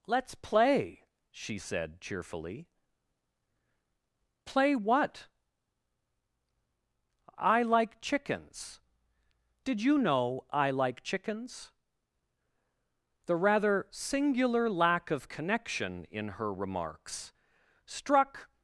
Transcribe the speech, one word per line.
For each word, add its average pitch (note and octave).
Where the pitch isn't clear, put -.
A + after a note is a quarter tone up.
"Let's B3
play," G#3+
she -
said E2+
cheerfully. F2+
"Play C#4
what?" A#3
"I G#3+
like A3+
chickens. -
Did A3
you C#4+
know C3
I C#3
like C3
chickens?" -
The F3
rather G3+
singular B3+
lack E3+
of C#3+
connection A2+
in G#2+
her G#2+
remarks F2+
struck -